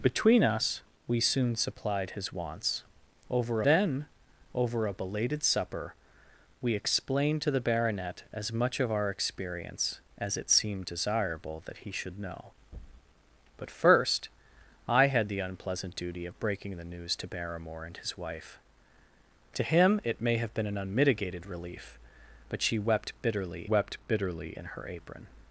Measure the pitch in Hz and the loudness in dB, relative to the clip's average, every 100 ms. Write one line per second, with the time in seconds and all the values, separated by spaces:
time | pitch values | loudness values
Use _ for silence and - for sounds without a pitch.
0 | 131 - 220 240 127 110 - - - _ | 2 4 6 8 6 4 -2 -4 -14 _
1 | - 120 - 135 123 113 - - 107 101 | -2 0 2 2 2 0 -4 -4 -2 -2
2 | 95 - - 92 80 85 - - - - | -2 -6 -6 -6 -6 -4 -6 -6 -12 -20
3 | - _ - 123 117 113 123 165 202 135 | -20 _ -2 -2 0 2 4 4 4 0
4 | 147 _ - - - 120 120 117 107 95 | -6 _ -20 -20 -6 -2 0 2 -2 -2
5 | 95 104 120 151 - 104 92 85 78 - | -4 0 0 0 0 0 -2 -6 -8 -12
6 | _ - - - - - 123 104 - - | _ -20 -20 -20 -20 -4 0 0 0 -2
7 | - 135 147 156 147 135 123 113 117 101 | 2 2 4 2 2 2 2 2 2 0
8 | 90 - - 107 107 113 123 - 120 107 | -4 -8 -10 -6 -4 0 0 2 0 2
9 | 104 95 - - 92 87 - 82 - - | 0 -2 -6 -4 -6 -6 -8 -4 -4 -4
10 | _ - 101 - - - 107 98 90 87 | _ -6 -4 -4 2 2 2 -4 -6 -4
11 | - 113 95 80 78 78 - - 104 - | 0 0 0 -2 -6 -8 -8 -10 -8 -8
12 | 92 98 98 - - - - - - - | -8 -8 -8 -8 -14 -20 -16 -14 -14 -18
13 | _ _ _ - _ - 104 - 170 156 | _ _ _ -20 _ -14 -12 2 6 6
14 | - - - - - - - - - 120 | 6 -4 -6 -18 -20 -20 -20 -14 2 6
15 | 139 131 104 98 92 92 - 92 92 - | 6 4 2 0 -2 -4 -6 -4 -6 -6
16 | 87 87 87 - 110 101 98 90 85 87 | -6 -4 -8 -4 -2 -2 -6 -8 -8 -10
17 | 85 - 90 87 85 85 80 80 80 92 | -8 -8 -6 -6 -6 -6 -8 -8 -10 -10
18 | - - 85 80 - - _ _ _ - | -10 -8 -8 -8 -12 -20 _ _ _ -20
19 | - _ _ _ _ - - 160 185 214 | -20 _ _ _ _ -4 4 6 6 6
20 | 117 - 120 117 113 - 107 101 98 107 | 0 0 2 2 0 -2 -2 -2 -2 4
21 | 143 117 95 87 87 87 90 87 - - | 4 4 -2 -6 -8 -8 -8 -10 -14 -20
22 | - - - - - 110 - 113 104 110 | -20 -20 -20 -20 -8 -2 0 2 4 2
23 | - - 120 104 92 90 90 107 - - | 0 -4 -2 -2 -4 -6 2 2 2 -8
24 | - 110 95 82 82 - 90 - - 90 | -2 0 0 -4 -8 -8 -10 -10 -10 -10
25 | - - 123 - - | -12 -16 -16 -20 -20